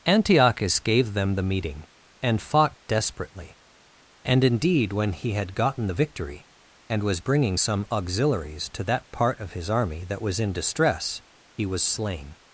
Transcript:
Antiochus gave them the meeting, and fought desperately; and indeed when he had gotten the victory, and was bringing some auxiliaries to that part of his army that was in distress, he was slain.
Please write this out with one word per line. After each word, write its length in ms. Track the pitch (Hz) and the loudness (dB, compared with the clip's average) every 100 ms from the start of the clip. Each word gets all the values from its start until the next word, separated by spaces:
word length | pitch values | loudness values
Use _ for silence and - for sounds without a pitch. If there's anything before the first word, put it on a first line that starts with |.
| - | 4
Antiochus 720 | 208 208 165 127 - 98 - | 4 6 6 6 4 0 0
gave 340 | - 113 117 | 2 2 2
them 220 | 101 98 | 0 0
the 80 | 95 | 0
meeting, 420 | 95 95 85 76 - _ _ - | 0 0 -2 -10 -16 _ _ -4
and 180 | 123 110 | 0 0
fought 340 | - 151 151 - - | 2 2 2 0 -2
desperately; 720 | 107 - - 90 92 82 - _ _ _ _ _ _ | 0 0 -6 -10 -10 -16 -20 _ _ _ _ _ _
and 180 | - 127 | 0 4
indeed 480 | 131 117 160 165 104 | 4 4 2 2 2
when 220 | 101 107 | 0 -2
he 200 | 87 123 | -2 -4
had 200 | 104 95 | -4 -4
gotten 360 | 98 117 135 107 | -2 -2 0 -4
the 120 | 90 | 0
victory, 500 | 151 - 76 - - _ _ _ - | -2 -2 -10 -10 -18 _ _ _ -4
and 140 | 110 | -2
was 180 | 101 87 | 0 -2
bringing 380 | - 143 123 | 0 2 2
some 320 | 90 - 101 101 | 0 0 0 -2
auxiliaries 760 | 107 90 92 147 107 73 78 - | -4 -2 0 0 0 -6 -10 -10
to 140 | - | -6
that 260 | 95 120 - | -4 -4 -4
part 260 | - 120 - | -2 0 0
of 140 | 98 | -8
his 180 | 92 85 | -8 -2
army 340 | 117 101 80 | 0 0 -4
that 160 | 90 98 | -6 -4
was 200 | 107 92 | -2 -2
in 120 | 104 | -2
distress, 720 | 92 - - 156 85 - - - _ _ | -2 -4 0 0 0 -6 -10 -14 _ _
he 120 | - | -6
was 200 | 101 92 | -4 0
slain. 500 | - - 107 85 71 78 _ | -2 -2 -4 -6 -10 -18 _